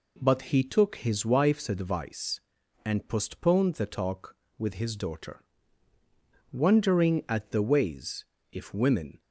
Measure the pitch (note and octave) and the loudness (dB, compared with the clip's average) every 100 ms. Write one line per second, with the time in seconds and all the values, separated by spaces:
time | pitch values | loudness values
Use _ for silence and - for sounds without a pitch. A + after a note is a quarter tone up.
0 | _ - C3 C3 - C3+ C3 - G3+ - | _ -2 2 2 2 0 2 2 2 0
1 | A#2 G#2 A2+ B2+ D3 D3 - F#2 F#2 F2 | -4 -2 2 4 4 0 -4 -6 -4 -4
2 | D2 - - - _ _ _ _ A2 G#2 | -6 -12 -10 -10 _ _ _ _ -4 -4
3 | - G#2+ - - F3 F#3 F#3+ - G#2 - | -2 -4 -4 -2 2 4 2 -2 -6 -4
4 | F#2 F#2+ - _ _ _ G#2+ F2+ A#2 G#2 | -4 -4 -12 _ _ _ -6 -4 -6 -4
5 | F2 D#2 - - _ _ _ _ _ _ | -8 -8 -14 -18 _ _ _ _ _ _
6 | _ _ _ _ _ B2 D#3+ A3 G3 F3+ | _ _ _ _ _ 0 4 4 4 4
7 | E3+ D#3+ - A2 - A2 G#2 C#3+ F#2+ C#2 | 4 2 0 -4 -2 -2 2 2 2 -4
8 | C2 - - _ _ F#2 - G2+ C3 A2 | -12 -14 -16 _ _ -14 -10 0 2 2
9 | D2 - _ | -2 -14 _